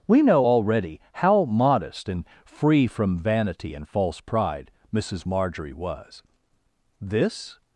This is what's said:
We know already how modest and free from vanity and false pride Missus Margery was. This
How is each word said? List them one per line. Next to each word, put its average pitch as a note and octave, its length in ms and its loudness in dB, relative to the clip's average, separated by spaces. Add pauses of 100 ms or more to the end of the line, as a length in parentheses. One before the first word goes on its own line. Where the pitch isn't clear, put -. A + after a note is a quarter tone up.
We B3 140 6
know E3 260 4
already A2 580 0 (120)
how G3 320 2
modest A2+ 640 0
and F2+ 160 -4 (200)
free D3 420 2
from F#2+ 320 -2
vanity G2 560 -2
and D2 120 -12
false F2+ 340 -4
pride E2 500 -4 (200)
Missus G#2 340 -6
Margery F#2 480 -4
was. D#2+ 500 -12 (800)
This A2 580 -4 (160)